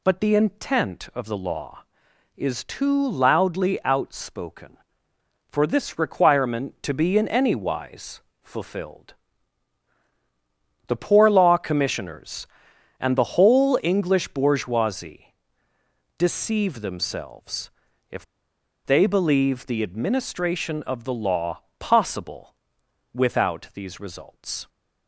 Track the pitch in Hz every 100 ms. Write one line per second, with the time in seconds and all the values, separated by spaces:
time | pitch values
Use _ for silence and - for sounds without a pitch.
0 | - 185 214 208 214 - - 262 113 87
1 | - 120 107 104 92 78 73 - _ _
2 | _ _ _ - 139 120 - - 277 277
3 | 277 147 131 156 185 170 190 185 127 135
4 | 117 - - - 85 - 71 - _ _
5 | _ _ _ _ _ 147 151 269 - -
6 | 160 - 170 143 127 117 135 _ - 135
7 | 175 202 214 247 269 113 90 78 69 -
8 | - - _ _ - 117 98 98 76 -
9 | - - _ _ _ _ _ _ _ _
10 | _ _ _ _ _ _ _ _ - 170
11 | - 208 214 196 180 175 - 147 139 -
12 | 90 78 - - - _ _ _ _ _
13 | 127 131 - - 202 254 269 277 165 196
14 | 180 190 - 139 139 139 123 117 110 98
15 | 82 - _ _ _ _ _ _ _ _
16 | _ _ 175 - - 214 202 117 101 90
17 | - 87 69 53 - - - _ _ _
18 | _ - - _ _ _ _ _ - 143
19 | 190 196 170 139 135 127 - 113 101 98
20 | 151 262 - - 175 170 - 151 - 123
21 | 120 120 104 90 85 82 _ _ - 233
22 | 175 - 85 69 - _ _ _ _ _
23 | _ 123 123 123 95 82 - - 95 -
24 | 101 80 71 _ - - - _ _ _